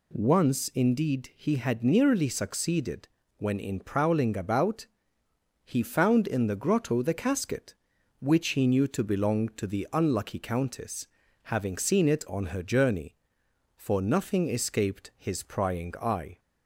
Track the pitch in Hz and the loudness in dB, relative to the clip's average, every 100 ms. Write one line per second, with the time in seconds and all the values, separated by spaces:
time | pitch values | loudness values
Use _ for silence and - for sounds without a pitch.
0 | _ - 107 185 147 135 - 131 123 123 | _ -4 2 4 4 0 -4 0 2 2
1 | 156 135 - _ - 143 131 117 120 196 | 0 -2 -6 _ -2 -2 -2 0 2 4
2 | 285 220 139 - - - - 170 113 71 | 4 4 0 -2 -6 -4 -2 -2 -2 -8
3 | - _ _ _ 104 101 - 95 - 139 | -14 _ _ _ -4 -2 -4 -8 -4 0
4 | 156 160 117 101 90 117 185 220 - _ | 2 2 2 0 0 0 0 -2 -14 _
5 | _ _ _ _ _ _ _ 123 110 - | _ _ _ _ _ _ _ -2 0 2
6 | 190 233 196 135 113 101 139 226 - 120 | 4 4 2 0 0 0 0 0 0 -2
7 | 127 165 254 277 - - - _ _ _ | 0 -2 -2 -2 -4 -8 -10 _ _ _
8 | _ _ 135 160 - 139 127 131 139 - | _ _ 2 2 2 2 4 4 2 -2
9 | 107 98 104 107 113 - 98 101 90 156 | 0 2 2 2 -2 -4 -4 -4 -2 0
10 | 160 113 - 90 - 117 135 - - - | 2 0 -2 -10 -4 -2 -2 -6 -12 -12
11 | - _ _ _ - 110 98 90 - 196 | -14 _ _ _ -4 -2 -2 -4 0 4
12 | 151 151 - 98 90 95 87 120 135 95 | 4 2 -2 -4 -4 -4 0 2 4 0
13 | 76 _ _ _ _ _ _ _ - 98 | -6 _ _ _ _ _ _ _ 0 0
14 | 95 170 - 190 160 123 - - 101 92 | 2 0 2 0 0 -2 -2 0 0 -2
15 | - _ - 92 - - 95 87 87 - | -16 _ -6 -6 -6 -2 0 -2 -6 -6
16 | 117 98 76 87 _ _ | -2 -2 -4 -14 _ _